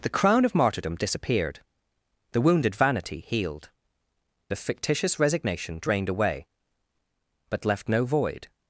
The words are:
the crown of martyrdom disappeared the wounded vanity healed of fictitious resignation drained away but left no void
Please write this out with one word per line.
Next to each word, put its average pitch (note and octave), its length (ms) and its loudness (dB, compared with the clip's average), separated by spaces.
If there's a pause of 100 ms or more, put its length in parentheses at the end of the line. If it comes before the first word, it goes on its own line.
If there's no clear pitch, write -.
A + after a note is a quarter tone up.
the - 80 -4
crown A#3 360 4
of A#3+ 100 -2
martyrdom A2 400 2
disappeared G2 640 -2 (720)
the A#2 100 0
wounded C#3+ 320 4
vanity A2+ 500 0
healed E2+ 460 -4 (840)
of A#2 60 -4
fictitious - 600 -2
resignation C3 640 0
drained G2 280 0
away F#2 380 -2 (1040)
but G#2+ 140 -6
left G#2 240 -2
no A2+ 160 2
void A#2+ 460 -2 (180)